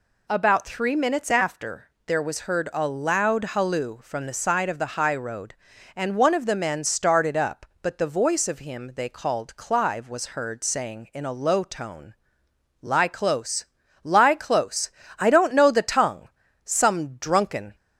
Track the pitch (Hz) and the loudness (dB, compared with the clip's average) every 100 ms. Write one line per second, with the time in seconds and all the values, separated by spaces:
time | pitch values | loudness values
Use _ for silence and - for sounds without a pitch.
0 | _ _ - 208 214 196 - - 233 294 | _ _ -4 2 4 4 0 -4 -2 0
1 | 254 285 - 240 185 - 113 87 _ _ | 0 -2 0 0 0 -4 -12 -12 _ _
2 | - 160 151 151 - 175 165 151 151 139 | -2 -2 0 -6 -2 -2 -2 -4 -4 -2
3 | 151 185 208 220 208 208 185 175 123 113 | 0 2 2 0 -2 -2 0 0 -4 -8
4 | - 143 135 131 - 180 185 151 151 - | -10 -8 -6 -4 0 0 -2 -4 -6 0
5 | 151 143 123 113 104 - _ - - - | 0 0 -4 -8 -12 -18 _ -20 -18 -6
6 | 190 202 277 349 226 202 165 151 151 - | -4 2 4 4 -2 -2 -2 -2 -4 0
7 | 180 165 160 151 131 - - _ 180 - | 4 4 4 0 -2 -4 -20 _ -8 -2
8 | 160 160 269 339 - 135 143 123 123 127 | -2 2 2 2 -2 -6 -10 -10 -10 -8
9 | 123 - 151 117 113 - - 233 196 110 | -8 -4 -4 -4 -6 -18 -2 0 0 -2
10 | 123 120 - - 113 117 - 139 120 110 | -8 -10 -8 -6 -6 -6 -6 -4 -6 -10
11 | 113 139 143 127 147 190 185 - 113 82 | -12 -8 -8 -2 0 0 -2 -10 -10 -12
12 | 73 - _ _ _ _ _ _ 120 143 | -18 -20 _ _ _ _ _ _ -2 0
13 | 254 - 196 135 113 - - _ _ _ | 0 0 0 0 -2 -8 -10 _ _ _
14 | 147 190 254 302 - 208 98 - - _ | 2 6 6 4 2 0 2 -6 -8 _
15 | - - 220 311 339 262 285 226 - 269 | -20 0 4 6 4 6 6 4 0 0
16 | 190 90 - _ _ _ - - 233 180 | 0 -2 -18 _ _ _ -6 2 2 2
17 | 147 123 156 185 202 113 101 - _ | -6 -8 0 2 2 -6 -8 -20 _